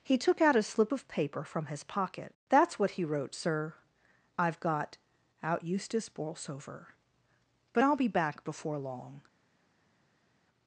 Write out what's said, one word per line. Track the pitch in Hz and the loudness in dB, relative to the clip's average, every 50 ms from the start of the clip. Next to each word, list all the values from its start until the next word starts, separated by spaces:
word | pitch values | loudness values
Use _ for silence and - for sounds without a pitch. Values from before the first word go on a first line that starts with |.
| _ | _
He | - 269 | 2 2
took | 254 - 370 359 - | 4 4 2 4 6
out | 330 302 277 | 6 6 6
a | 220 202 | 6 2
slip | - - - 214 214 | 2 2 2 2 2
of | 277 262 - | 2 -6 -6
paper | - - 196 151 143 - 139 151 | -6 -2 -2 -2 -2 -2 -8 -10
from | - - 170 156 | -6 -6 -6 -6
his | 135 156 143 - | -6 -10 -10 -12
pocket. | - - 202 190 - - - - 135 _ _ _ | -6 -4 -4 -4 -4 -6 -12 -14 -14 _ _ _
"That's | _ 262 277 - 233 - - | _ 6 6 6 6 2 0
what | 202 185 | 0 0
he | - - 175 | 0 -2 -2
wrote, | 147 151 147 131 - - | -2 -2 -2 -4 -6 -8
sir. | - - 175 156 156 151 160 - - _ _ _ _ _ _ _ _ _ _ _ | -4 -2 -2 -2 -2 -4 -6 -10 -16 _ _ _ _ _ _ _ _ _ _ _
'I've | - 175 170 156 _ | 0 0 0 0 _
got | - 170 156 147 139 - - _ _ _ _ _ _ _ _ _ - | 0 0 0 0 -2 -6 -10 _ _ _ _ _ _ _ _ _ -2
out, | 156 170 - - | -2 -2 -2 -2
Eustace | 165 180 196 - - - 226 214 | -2 -4 -4 -4 -2 -4 -4 -4
Borlsover, | - _ - 156 156 156 - - - 143 139 - - 135 147 175 - - _ _ _ _ _ _ _ _ _ _ _ _ _ _ _ _ | -4 _ -8 -8 -8 -8 -10 -10 -10 -10 -10 -12 -14 -14 -14 -16 -20 -20 _ _ _ _ _ _ _ _ _ _ _ _ _ _ _ _
but | 233 | 4
I'll | 262 277 285 | 4 4 4
be | 262 262 220 | 2 0 2
back | 180 185 165 151 143 - _ | 2 2 0 0 -2 -6 _
before | 156 151 - - 160 151 147 | -8 -8 -6 -6 -4 -4 -4
long.' | 135 135 127 123 127 131 139 139 _ _ _ _ _ _ _ _ _ _ _ _ _ _ _ _ _ _ _ _ _ _ _ _ _ _ _ _ _ | -6 -6 -8 -10 -12 -14 -16 -18 _ _ _ _ _ _ _ _ _ _ _ _ _ _ _ _ _ _ _ _ _ _ _ _ _ _ _ _ _